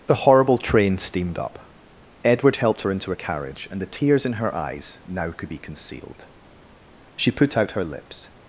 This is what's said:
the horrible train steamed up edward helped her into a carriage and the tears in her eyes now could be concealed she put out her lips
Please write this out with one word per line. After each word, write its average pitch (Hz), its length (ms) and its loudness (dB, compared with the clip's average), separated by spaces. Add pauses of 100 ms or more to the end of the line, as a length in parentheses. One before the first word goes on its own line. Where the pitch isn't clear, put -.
the 147 80 4
horrible 131 420 6
train 101 400 2
steamed 87 400 -2
up - 380 -10 (480)
edward 123 340 4
helped 110 240 0
her 98 120 -2
into 95 200 -4
a 90 40 -4
carriage 73 560 -8
and 95 120 -8
the 95 40 -4
tears 143 400 2
in 123 80 -4
her 110 200 -4
eyes 73 520 -6
now 90 260 -6
could - 180 -12
be 76 120 -12
concealed - 680 -8 (880)
she - 160 0
put - 260 2
out 107 140 2
her 95 140 -4
lips - 460 -12 (180)